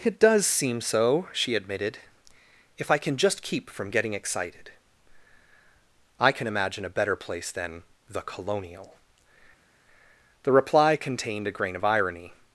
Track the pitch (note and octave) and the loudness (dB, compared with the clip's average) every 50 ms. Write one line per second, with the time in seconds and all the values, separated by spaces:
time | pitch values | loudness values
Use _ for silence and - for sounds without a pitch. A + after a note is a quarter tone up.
0 | - A#3 G3 _ A3 A3 A3 G#3+ F#3 - - - D3 B2+ A#2+ A#2 A2 - - A2 | -2 -2 4 _ 6 6 8 6 2 2 0 0 0 -2 -2 -4 -4 0 2 4
1 | A2+ A#2+ C#3 E3+ F#3 - - - - B2+ A#2 G#2 F#2+ G2 G2 G2 G2+ A2 - - | 4 4 2 2 0 -4 -4 -4 -2 0 -2 -4 -2 -4 -6 -4 -4 -4 -6 -8
2 | - - _ _ _ - - - _ _ _ _ _ _ _ - D#3 - D3+ D3 | -20 -20 _ _ _ -20 -20 -20 _ _ _ _ _ _ _ -10 0 0 0 0
3 | - D#3+ C#3 B2+ F#3 G3 - - - - F3+ - - - - - G2+ G2+ G#2+ A2+ | 0 -4 0 2 2 2 2 -2 -6 -6 -6 -6 -6 -8 -12 -10 -10 -2 -2 -2
4 | G#2 A2 G#2 G2 - - - G2+ F2+ E2+ - - - - - _ _ _ _ _ | 0 0 -6 -6 -6 -6 -4 -4 -6 -6 -8 -18 -20 -20 -20 _ _ _ _ _
5 | _ _ - - - _ - - _ _ - - _ _ _ _ _ _ _ _ | _ _ -20 -20 -20 _ -20 -20 _ _ -20 -20 _ _ _ _ _ _ _ _
6 | _ _ _ _ A2+ C3 C3+ - C3 A2+ G#2 G#2 G2 G2 - - G2 F2+ F2+ A2 | _ _ _ _ 2 2 2 0 -6 -4 -2 -2 -2 -2 -4 -8 -10 -8 -4 -2
7 | G#2 G2+ F#2 - - - F#2 F2 - - - F#2+ F2 E2+ E2 E2+ - _ _ _ | -2 -2 -2 -4 -4 -8 -8 -8 -8 -8 -8 -8 -8 -8 -10 -14 -18 _ _ _
8 | _ _ G2 F#2 - - - - F#2 F#2+ G#2 G#2 F#2+ E2+ F2 F#2+ F#2+ - - _ | _ _ -10 -10 -10 -8 -12 -10 -6 -4 -4 -4 -6 -10 -16 -18 -20 -20 -20 _
9 | _ _ _ _ _ _ _ _ - - - _ _ _ _ _ _ _ - _ | _ _ _ _ _ _ _ _ -20 -20 -20 _ _ _ _ _ _ _ -20 _
10 | _ _ _ _ _ _ _ _ - C#3 C3 C3+ C3 - - D3+ D3+ D#3 D#3 D3+ | _ _ _ _ _ _ _ _ 2 6 6 6 6 6 4 6 6 6 4 0
11 | - D3 B2+ A#2+ - A#2+ G#2+ G#2+ G#2 G2+ G2 - G#2+ F#2+ F2+ F2+ G2+ G#2 A2 G#2+ | -2 -6 -6 -6 -6 -6 -6 -4 -4 -6 -4 -4 -4 -4 -2 -2 0 2 2 2
12 | G2 F#2 F2 E2+ F2 F2 - _ _ _ | 2 0 -2 -8 -16 -18 -20 _ _ _